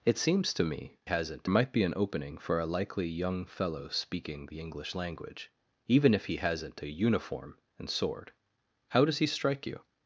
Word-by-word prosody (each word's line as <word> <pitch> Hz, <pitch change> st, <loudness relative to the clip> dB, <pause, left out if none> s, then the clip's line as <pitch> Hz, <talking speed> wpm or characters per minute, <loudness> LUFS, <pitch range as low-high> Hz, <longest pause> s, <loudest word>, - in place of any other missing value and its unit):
It 120 Hz, -, +4 dB
seems 185 Hz, +4 st, +3 dB
to -, -, +3 dB
me 80 Hz, -, -5 dB
hasn't 80 Hz, +2 st, -2 dB
might 125 Hz, +7 st, +5 dB
be 115 Hz, -, +3 dB
an 90 Hz, -, +2 dB
opening 80 Hz, -7 st, -2 dB
for 85 Hz, -, -1 dB
a 85 Hz, -, -1 dB
likely 90 Hz, +1 st, -2 dB
young 90 Hz, +2 st, -2 dB
fellow 90 Hz, -2 st, -4 dB
speaking 75 Hz, -5 st, -4 dB
the 75 Hz, +2 st, -13 dB
English 80 Hz, +1 st, -7 dB
language, 90 Hz, -3 st, -7 dB, 0.4 s
even 135 Hz, -1 st, +8 dB
if 100 Hz, -, -1 dB
he -, -, -2 dB
hasn't -, -, -3 dB
a 75 Hz, -, -6 dB
uniform 105 Hz, +10 st, 0 dB, 0.2 s
and -, -, -10 dB
sword. -, -, -2 dB, 0.6 s
How 125 Hz, +4 st, +7 dB
does 155 Hz, 0 st, +2 dB
he 155 Hz, -, +4 dB
strike 140 Hz, -2 st, 0 dB
you?' -, -, -7 dB
90 Hz, 185 wpm, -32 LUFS, 80-120 Hz, 0.6 s, even